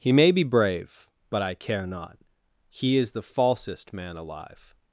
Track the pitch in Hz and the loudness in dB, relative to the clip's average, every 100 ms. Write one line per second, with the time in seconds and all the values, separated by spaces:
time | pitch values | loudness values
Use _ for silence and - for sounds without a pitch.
0 | 127 135 165 180 147 120 101 85 - - | 6 6 6 4 2 2 2 0 -8 -20
1 | _ _ _ 104 95 92 - 104 92 90 | _ _ _ -4 -4 -6 -6 -6 -4 -8
2 | 82 - _ _ _ _ _ - 131 131 | -12 -18 _ _ _ _ _ -4 0 0
3 | 120 113 - - 127 127 - 87 - 98 | 0 -6 -8 0 2 2 -6 -12 -12 -12
4 | 90 82 80 78 - - _ _ _ | -12 -12 -12 -14 -16 -20 _ _ _